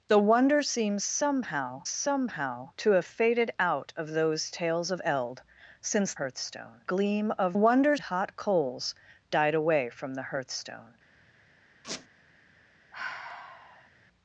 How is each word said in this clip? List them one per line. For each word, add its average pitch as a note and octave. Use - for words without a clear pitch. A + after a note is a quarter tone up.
The G#3+
wonder B3+
seems G#3
somehow D3+
somehow D#3
to -
have F3+
faded A#3
out E3
of D#3+
those D#3
tales E3+
of F3+
eld B2+
since -
hearthstone A#2
gleam G#3
of F#3
wonder B3+
hot -
coals C3+
died D3+
away D3+
from C3
the C3
hearthstone. A#2